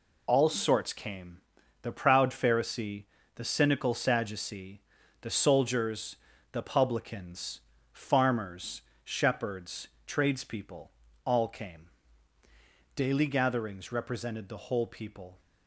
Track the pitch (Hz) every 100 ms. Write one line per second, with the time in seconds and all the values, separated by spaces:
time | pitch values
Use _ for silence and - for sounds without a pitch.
0 | _ _ - 127 156 - - 120 - -
1 | 117 95 87 87 _ _ _ _ - -
2 | 143 135 127 - 123 117 113 - 107 101
3 | - _ _ - - - 143 139 127 117
4 | - 117 107 110 - 101 95 98 _ _
5 | _ _ 117 - 151 139 120 123 113 107
6 | - - _ _ _ 120 - 139 131 117
7 | - 107 90 87 - - _ _ _ -
8 | - 135 131 117 95 87 - - _ _
9 | - - 139 - 110 95 87 - - _
10 | - - 143 131 - 107 - 85 - _
11 | _ _ - 123 113 - 101 82 87 _
12 | _ _ _ _ _ - _ _ _ -
13 | 131 139 147 131 127 120 107 95 92 120
14 | - 117 120 110 95 107 - 123 110 -
15 | 110 104 90 95 _ _